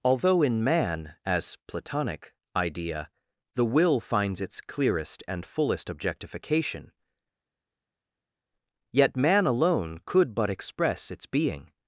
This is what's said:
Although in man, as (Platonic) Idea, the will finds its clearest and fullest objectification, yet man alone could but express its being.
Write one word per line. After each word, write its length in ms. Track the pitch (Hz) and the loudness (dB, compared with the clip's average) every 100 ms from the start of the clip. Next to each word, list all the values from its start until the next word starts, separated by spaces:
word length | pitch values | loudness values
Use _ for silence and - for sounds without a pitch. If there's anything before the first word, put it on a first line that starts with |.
Although 380 | 127 127 185 185 | 2 4 4 4
in 220 | 139 113 | 4 2
man, 500 | 117 165 101 80 78 - - | 2 2 0 -2 -6 -8 -2
as 320 | 90 - - - | -2 -2 -12 -10
(Platonic) 680 | 87 - 147 127 78 - _ _ | -10 -4 -4 -4 -6 -12 _ _
Idea, 540 | 92 87 78 82 78 76 _ _ _ _ | -2 -2 -2 -6 -6 -8 _ _ _ _
the 120 | 123 | 0
will 340 | 117 135 175 131 | 2 4 4 2
finds 420 | - 110 98 95 | 0 0 0 -2
its 180 | 98 - | -6 -6
clearest 640 | - - 135 87 78 - - | -8 -2 0 0 -4 -8 -6
and 180 | 92 | -8
fullest 460 | - - 143 90 - | -6 -2 0 0 -4
objectification, 1000 | 76 92 82 - 87 - 156 151 78 - _ _ _ _ _ _ _ _ _ _ _ _ _ _ _ _ _ _ _ _ | -4 -4 -4 -10 -12 -2 -2 -2 -8 -14 _ _ _ _ _ _ _ _ _ _ _ _ _ _ _ _ _ _ _ _
yet 240 | 131 139 127 | 2 4 4
man 300 | 143 202 175 | 2 4 2
alone 540 | 120 165 143 82 82 | 2 2 2 -2 -8
could 300 | - 185 151 | 0 2 2
but 160 | 107 101 | 0 -2
express 600 | 95 - - 160 87 - | -2 -8 -2 -2 -2 -6
its 160 | 90 - | -8 -4
being. 480 | 139 156 73 - _ | -2 -2 -4 -12 _